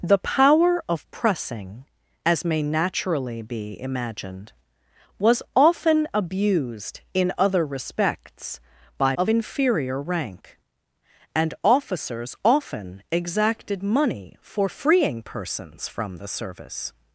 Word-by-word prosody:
The 200 +3 +6
power 320 - +5
of 170 -3 -3
pressing, 120 - -3 0.4
as 170 0 +3
may 160 -3 0
naturally 150 - -1
be 110 -2 -7
imagined, 115 -7 -6 0.7
was 230 +4 +4
often 310 +2 +5
abused, 180 - -1
in 185 -1 +2
other 190 -2 +3
respects, 140 - -3 0.4
by 135 0 +2
of 185 +5 +2
inferior 220 - +1
rank; 145 - -5 0.7
and 160 0 +1
officers 180 - +1
often 105 - +1
exacted 200 +3 0
money 210 - 0
for 200 -2 -1
freeing 285 - +2
persons - - -7
from 100 -5 -6
the 100 - -11
service. 100 -2 -6
170 Hz, 105 wpm, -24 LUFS, -, 0.7 s, The